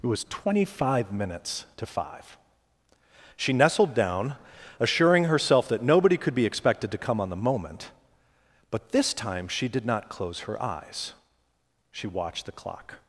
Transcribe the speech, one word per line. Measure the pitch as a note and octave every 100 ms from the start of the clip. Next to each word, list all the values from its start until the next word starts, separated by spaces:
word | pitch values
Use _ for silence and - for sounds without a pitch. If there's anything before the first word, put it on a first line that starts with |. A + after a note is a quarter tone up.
It | B2
was | G#2+
twenty | - - G#3 G3+
five | F#3+ - C3+ C3+ G2
minutes | G2+ G2 F2 - - - -
to |
five. | A2+ - D2+ - - - _ _ _ _ _ _ _ _ - -
She | -
nestled | C3 D#3 - F#3+
down, | A#2 F#2+ F2+ B2 C#3 - - - -
assuring | A#2 - E3+ F3 E3+
herself | D3+ - C3 -
that | A2
nobody | B2 E3+ F#3 F3+
could | -
be | B2+ G#2+
expected | - B2+ A2 G#2
to | G#2
come | - A2
on | F#2+
the | F2+
moment, | A#2+ C3 D#2+ D#2 - _ _ _ _ _ _ _ _
but | A2+ -
this | C4 C#4
time | - A2 F#2 F#2
she | - B2+
did | C3 A2+
not | A2 -
close | - F2+ F2
her | - G#2+
eyes; | B2 D#2 - - - - _ _ _ _ _ _ _
she | - G#2
watched | F2+ E2+ - -
the |
clock. | - - F2+ - -